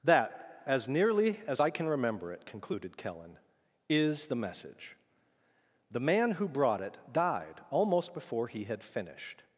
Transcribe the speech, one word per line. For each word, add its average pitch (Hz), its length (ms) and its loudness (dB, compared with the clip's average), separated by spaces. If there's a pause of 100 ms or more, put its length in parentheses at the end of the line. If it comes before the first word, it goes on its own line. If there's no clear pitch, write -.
'""That, - 600 4
as 131 220 0
nearly 208 600 2
as 139 140 0
I 147 100 6
can 160 180 -2
remember 117 440 0
it," 87 140 -12
concluded 101 520 -8
Kellen, 85 420 -12 (500)
"is 151 380 2
the 131 80 -2
message. 92 600 -8 (960)
The 117 80 -4
man 202 320 2
who 196 160 -2
brought 131 340 2
it 98 160 -8 (140)
died 120 500 -2 (100)
almost 175 420 2
before 120 340 -4
he 107 180 -8
had 107 180 -6
finished. - 600 -10 (140)